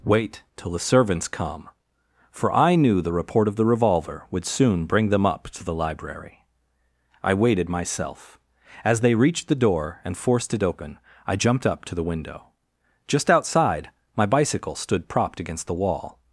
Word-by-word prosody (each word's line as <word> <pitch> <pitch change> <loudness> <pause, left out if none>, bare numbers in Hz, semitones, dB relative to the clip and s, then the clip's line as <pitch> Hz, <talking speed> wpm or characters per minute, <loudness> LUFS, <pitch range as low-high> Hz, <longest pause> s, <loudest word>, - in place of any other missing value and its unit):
Wait 105 0 +1 0.2
till - - -9
the 85 - -4
servants 105 -9 +3
come!' - - -8 0.6
For - - -1
I 175 +3 +5
knew 120 - +4
the 85 0 -4
report 105 +6 +1
of 100 - -9
the 110 - +3
revolver 115 -8 +1
would 90 -1 -5
soon 105 -12 +2
bring 105 +6 +2
them 100 -1 +3
up - - -1
to - - -14
the 85 - -4
library. 80 -2 -8 0.8
I 95 - +2
waited 100 -4 +2
myself. 85 0 -6 0.4
As 115 +1 +3
they 120 -1 +4
reached 150 +7 +2
the 155 - +2
door, 125 -4 0
and 90 0 -6
forced 120 +3 0
it 110 - -2
open, - - -4 0.3
I 95 - -1
jumped 120 +6 +1
up - - -1
to - - -8
the 85 0 -4
window. 80 -3 -8 0.6
Just - - +1
outside, - - +3 0.3
my 105 - +2
bicycle 140 +7 +1
stood - - -3
propped - - -2
against 80 0 -8
the 90 +1 -5
wall. 100 -2 -3
105 Hz, 175 wpm, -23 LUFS, 85-120 Hz, 0.8 s, I